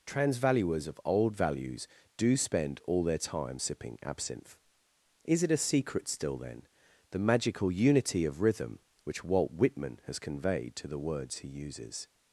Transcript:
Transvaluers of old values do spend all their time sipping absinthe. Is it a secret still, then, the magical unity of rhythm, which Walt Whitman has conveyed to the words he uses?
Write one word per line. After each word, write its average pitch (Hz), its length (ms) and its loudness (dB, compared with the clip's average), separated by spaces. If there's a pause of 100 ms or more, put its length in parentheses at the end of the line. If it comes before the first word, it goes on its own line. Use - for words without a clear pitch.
Transvaluers 123 800 2
of 73 180 -10
old 104 300 4
values 67 520 -2 (300)
do 120 180 4
spend 76 500 -2
all 90 180 2
their 82 140 2
time 67 440 -6
sipping 58 440 -8
absinthe. - 560 -10 (680)
Is 165 180 2
it 165 80 0
a 156 60 4
secret - 500 0
still, 69 300 -4
then, 62 300 -12 (440)
the 95 80 -4
magical 107 520 2
unity 107 540 4
of 73 160 -2
rhythm, 71 380 0 (240)
which - 200 -8
Walt 87 280 2
Whitman 71 560 0
has - 120 -8
conveyed 71 580 -4
to - 100 -12
the 73 120 -6
words 73 400 -6
he - 80 -14
uses? 69 600 -12 (260)